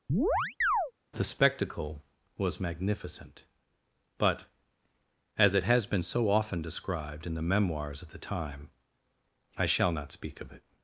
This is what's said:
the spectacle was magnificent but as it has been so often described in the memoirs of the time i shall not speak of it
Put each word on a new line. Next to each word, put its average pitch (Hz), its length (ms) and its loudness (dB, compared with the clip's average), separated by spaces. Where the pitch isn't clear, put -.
the - 100 -2
spectacle 80 760 0
was 92 220 0
magnificent 90 880 -4
but 95 280 2
as 101 160 6
it 92 80 4
has 117 240 4
been 92 160 0
so 117 260 2
often 101 320 2
described 78 640 -4
in 82 100 -2
the 80 80 -2
memoirs 82 600 0
of - 80 -14
the - 80 -14
time 76 500 -6
i 92 80 0
shall 90 280 2
not 73 180 -4
speak - 300 -8
of - 100 -10
it - 140 -18